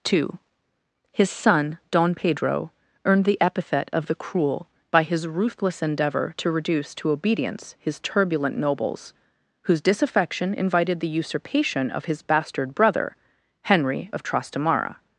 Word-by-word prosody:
Two - - +1 0.7
His 200 -2 +3
son, 150 -2 +3
Don 175 0 +4
Pedro, 165 -1 -1 0.3
earned 195 0 +5
the 205 0 +3
epithet 175 -5 +1
of 165 -2 -1
the 160 - -1
Cruel 175 -1 -2 0.2
by 165 -1 +7
his 165 +1 -2
ruthless 190 0 -2
endeavor 150 0 -1
to 170 - 0
reduce 160 -2 -1
to 155 - -2
obedience 210 +7 -2
his 155 -2 -5
turbulent 160 -8 0
nobles, 145 -2 -2 0.5
whose 170 -4 +2
disaffection 195 - +1
invited 180 -2 +1
the 165 - -2
usurpation 160 - -1
of - - -6
his 155 -1 -4
bastard 150 -3 0
brother, 220 0 +3 0.5
Henry 165 -3 +2
of - - -6
Trastamara. - - -1
165 Hz, 135 wpm, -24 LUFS, 150-190 Hz, 0.7 s, by